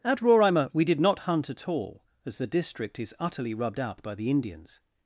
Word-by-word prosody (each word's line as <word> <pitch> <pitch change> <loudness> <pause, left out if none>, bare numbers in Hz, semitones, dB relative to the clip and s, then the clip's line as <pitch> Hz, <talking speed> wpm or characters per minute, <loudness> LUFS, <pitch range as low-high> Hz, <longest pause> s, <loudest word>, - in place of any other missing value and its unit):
At 260 +2 +1
Roraima 205 - +6
we 160 0 +4
did 170 -2 +2
not 195 +4 +4
hunt 160 -5 -2
at 135 - -10
all, - - -5 0.2
as - - -9
the 130 - -3
district 165 -12 -4
is 110 -2 -7
utterly 130 -9 -4
rubbed 115 0 -4
out 115 -7 -6
by 105 -1 -9
the 110 +5 -3
Indians. 110 - -3
140 Hz, 215 wpm, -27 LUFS, 110-175 Hz, 0.2 s, Roraima